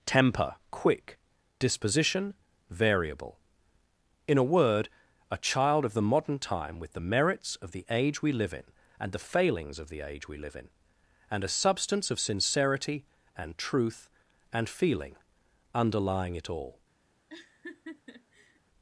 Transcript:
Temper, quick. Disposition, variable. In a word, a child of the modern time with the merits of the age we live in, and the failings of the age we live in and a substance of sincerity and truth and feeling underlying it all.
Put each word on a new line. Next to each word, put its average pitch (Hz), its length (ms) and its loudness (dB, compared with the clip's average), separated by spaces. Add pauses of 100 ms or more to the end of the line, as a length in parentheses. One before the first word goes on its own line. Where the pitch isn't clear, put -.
Temper, 120 500 4 (160)
quick. - 480 0 (400)
Disposition, 156 720 0 (360)
variable. 85 680 0 (880)
In 147 100 4
a 131 60 6
word, 123 460 4 (400)
a - 80 -4
child 147 480 2
of 104 80 -2
the 110 80 2
modern 139 380 2
time 82 400 -6
with 82 140 -12
the 90 80 -8
merits 123 640 0
of 87 100 -12
the 92 180 -10
age 135 320 0
we 151 100 2
live 107 220 -2
in, 67 100 -12 (360)
and 95 120 -6
the 101 80 -6
failings 87 580 0
of 78 100 -10
the 78 140 -10
age 73 260 -10
we 73 100 -10
live 73 180 -12
in 64 120 -14 (640)
and 101 120 -2
a 98 40 -4
substance - 600 0
of 117 100 -2
sincerity 135 880 0 (320)
and 80 180 -10
truth - 540 0 (420)
and 117 160 0
feeling 101 460 -2 (640)
underlying 95 580 0
it - 160 -8
all. 73 300 -8 (2000)